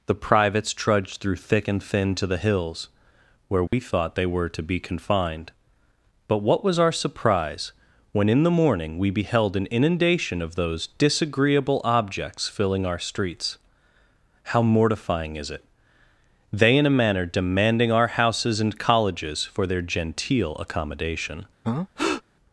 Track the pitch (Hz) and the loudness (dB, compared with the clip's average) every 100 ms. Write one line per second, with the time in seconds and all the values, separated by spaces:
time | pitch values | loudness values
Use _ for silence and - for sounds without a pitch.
0 | - 101 - 107 104 107 - - - 104 | -2 -4 4 6 6 0 -4 -4 0 0
1 | 95 - 101 90 - 107 101 98 - 104 | 0 -6 -4 -4 0 0 2 -4 -2 -2
2 | 98 95 92 90 107 98 85 82 - _ | 0 -2 -2 -2 0 0 -2 -10 -16 _
3 | _ _ _ _ _ 95 87 127 - 92 | _ _ _ _ _ -2 0 -2 0 -2
4 | 82 - 92 87 85 - 85 90 - 85 | -2 -2 -2 0 -4 -6 -4 -6 -4 -8
5 | - 101 85 80 80 _ _ _ _ _ | 0 0 0 -6 -14 _ _ _ _ _
6 | _ _ - 107 104 165 202 170 165 156 | _ _ -2 0 2 2 2 2 2 0
7 | 151 - 117 92 78 73 - _ _ _ | -6 0 2 2 -2 -8 -12 _ _ _
8 | _ 104 104 123 170 170 160 95 78 82 | _ 0 2 4 2 4 2 2 -2 -2
9 | 98 98 98 117 104 95 98 117 147 175 | 0 0 0 0 2 0 -2 0 2 2
10 | 170 175 - 90 82 87 85 82 - _ | 0 0 -2 -6 -4 -4 -4 -4 -8 _
11 | 147 - 160 135 143 143 135 135 117 120 | 0 2 -2 0 2 2 2 -2 2 0
12 | 101 90 73 - - - 98 98 92 87 | 0 -6 -8 -8 -8 -2 0 2 -2 -4
13 | - - 95 - - - _ _ _ _ | -6 -4 -4 -4 -10 -10 _ _ _ _
14 | _ _ _ _ - 120 117 110 113 110 | _ _ _ _ -2 2 4 4 4 2
15 | - 85 80 76 73 73 _ _ _ _ | -2 -4 -4 -8 -10 -12 _ _ _ _
16 | _ _ _ _ _ 104 113 135 143 135 | _ _ _ _ _ 4 6 6 4 4
17 | 113 95 87 98 92 95 107 113 117 113 | 2 2 0 0 2 2 2 2 2 2
18 | 117 - 117 110 117 107 107 - - 113 | 2 2 0 0 -2 0 -2 0 2 2
19 | 104 85 76 76 - - 92 92 87 90 | 2 -2 -8 -8 -6 -4 -2 -2 -2 -4
20 | 82 - - 131 82 78 - - 76 73 | -4 -8 -2 0 0 -4 -6 -6 -6 -4
21 | 80 80 - 78 - _ 226 196 190 - | -4 -4 -8 -10 -16 _ -6 -4 -6 -4
22 | 330 277 _ _ _ | -4 -4 _ _ _